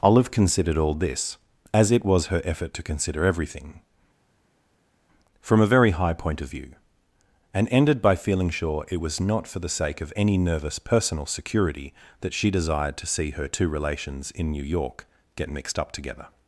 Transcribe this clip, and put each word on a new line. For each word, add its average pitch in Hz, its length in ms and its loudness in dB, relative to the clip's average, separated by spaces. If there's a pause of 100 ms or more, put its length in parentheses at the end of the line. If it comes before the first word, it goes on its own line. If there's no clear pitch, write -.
Olive 117 280 6
considered 90 480 2
all 76 160 2
this, 76 420 -4 (380)
as 107 160 6
it 120 120 4
was 92 240 4
her 90 160 -2
effort 82 300 -6
to - 80 -10
consider 76 420 -4
everything, 80 580 -2 (1600)
from 110 200 4
a 107 60 6
very 117 240 6
high 85 220 0
point 78 280 -4
of 67 100 -8
view, 67 220 -12 (800)
and 104 180 0
ended 139 300 4
by 98 140 6
feeling 92 340 0
sure 78 400 -4
it 90 80 -4
was 80 240 -4
not 98 260 0
for - 140 -10
the 87 160 -6
sake 76 240 -4
of 78 140 -8
any 101 240 2
nervous 80 400 0
personal 82 480 0
security 76 680 -4 (260)
that 92 140 -6
she - 140 0
desired 78 480 0
to - 120 -10
see 78 240 -4
her 71 160 -6
two 92 200 0
relations 73 600 -6
in 80 220 -4
New 71 100 -4
York 71 460 -6 (260)
get 73 160 -6
mixed 71 300 -6
up 73 100 -6
together. 71 380 -12 (200)